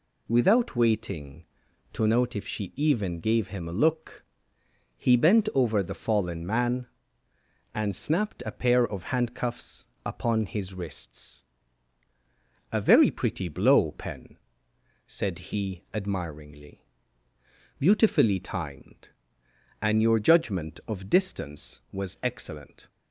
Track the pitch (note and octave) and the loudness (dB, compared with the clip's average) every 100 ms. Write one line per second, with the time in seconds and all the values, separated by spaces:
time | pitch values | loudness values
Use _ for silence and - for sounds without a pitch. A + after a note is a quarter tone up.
0 | _ _ - A#2+ C3+ B3 A#3+ B2 A#2 A2 | _ _ 0 2 4 4 2 2 2 2
1 | - E2+ C#2+ D2+ - _ _ _ _ - | -2 -8 -8 -14 -18 _ _ _ _ 0
2 | A2 A2+ B2 G#2 - - F#2+ - D3+ A#2+ | 2 2 0 -4 -6 -6 -6 -2 0 2
3 | F#2+ E2+ G#2+ A2+ G#2 G2+ E2 F2 D#3 D#3+ | 0 -2 0 0 0 -6 -4 0 0 0
4 | - - _ _ _ _ _ _ _ _ | -20 -20 _ _ _ _ _ _ _ _
5 | C3 B2 D3+ A3 G#3 C#3 A#2+ G#2+ F2+ F#2 | 2 4 6 4 2 0 2 0 -2 -6
6 | - G#2+ F2+ E2+ E2+ A2+ B2 B2+ B2+ _ | 0 0 0 -4 -2 0 0 -2 -6 _
7 | _ _ _ _ _ _ _ A2 G#2 G2 | _ _ _ _ _ _ _ -2 -2 -2
8 | - E3 G#3+ - A2 - B2 B2 A#2+ G2 | 0 0 -2 -6 -10 -2 2 2 2 -4
9 | - B2+ A#2+ - B2 - - - - _ | -4 -2 -2 -2 -4 -4 -12 -12 -16 _
10 | - - A#2+ A2+ G#2 G#2+ F#2+ F#2 F2 - | -10 -4 0 0 0 -4 -4 -6 -8 -8
11 | - - - - _ _ _ _ _ _ | -14 -14 -14 -16 _ _ _ _ _ _
12 | _ _ _ _ _ _ _ A2 A2+ B3+ | _ _ _ _ _ _ _ -2 4 6
13 | B3+ - A#2 - F2 D#2 A2+ C3+ D#2+ - | 4 2 -2 -2 -6 0 4 4 2 -6
14 | F2+ C#2+ B1 - _ _ _ _ _ _ | -8 -8 -14 -20 _ _ _ _ _ _
15 | - - G2+ E2+ F2 G#2 G2 F#2 _ G#2+ | -10 -4 -2 -4 -6 -2 -2 -6 _ -6
16 | G2 F#2+ E2+ D2+ D2 D2 D2 - _ _ | -2 -2 -4 -8 -14 -14 -16 -18 _ _
17 | _ _ _ _ _ _ _ _ C#3+ G#3 | _ _ _ _ _ _ _ _ 2 4
18 | A3 - A2+ F#2+ - F#2 D2 C#2 - - | 4 4 4 2 -2 -6 -6 -10 -18 -20
19 | - _ _ _ _ _ _ _ G#2+ G#2+ | -20 _ _ _ _ _ _ _ 0 2
20 | A2+ A2+ A2 E3 - F#2 D#2 - - G2 | 4 4 6 4 4 -4 -4 -10 -8 -6
21 | F#2+ F3 - - C#2+ D2 - - _ G2 | 2 2 2 -6 -8 -8 -10 -10 _ -6
22 | F#2+ - B2 - - D2+ C#2 - - _ | -4 -4 -6 -6 -8 -8 -12 -20 -20 _
23 | _ | _